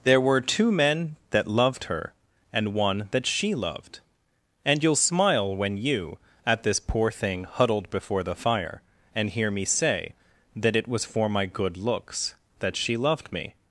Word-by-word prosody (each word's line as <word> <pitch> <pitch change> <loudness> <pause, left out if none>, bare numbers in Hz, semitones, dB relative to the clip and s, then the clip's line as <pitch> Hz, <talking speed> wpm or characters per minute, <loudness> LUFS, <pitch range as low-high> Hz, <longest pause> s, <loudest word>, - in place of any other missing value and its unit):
There 130 0 +7
were 130 0 +4
two 215 - +3
men 155 -2 +2
that 105 - +2
loved 125 +4 +2
her, - - -6 0.4
and 105 -2 -1
one 105 0 0
that 130 -1 0
she 205 0 +1
loved, - - -6 0.7
and 145 +1 +4
you'll 160 -1 +4
smile 175 - +4
when 100 0 -2
you 100 - -2 0.3
at - - +2
this - - +2
poor 110 0 0
thing 95 -4 -4
huddled 105 -1 +1
before 95 -1 -3
the 90 -1 -4
fire, 110 -4 -2 0.3
and 105 -1 -1
hear 110 0 -1
me 100 -1 -3
say 95 - +1 0.4
that 110 +1 +1
it 110 +1 +1
was 115 -3 -2
for 110 -1 -1
my 100 -2 0
good 95 -1 -4
looks 115 +6 -3 0.3
that - - -2
she 120 -1 0
loved 145 +4 -1
me. - - -7
110 Hz, 175 wpm, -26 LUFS, 100-130 Hz, 0.7 s, There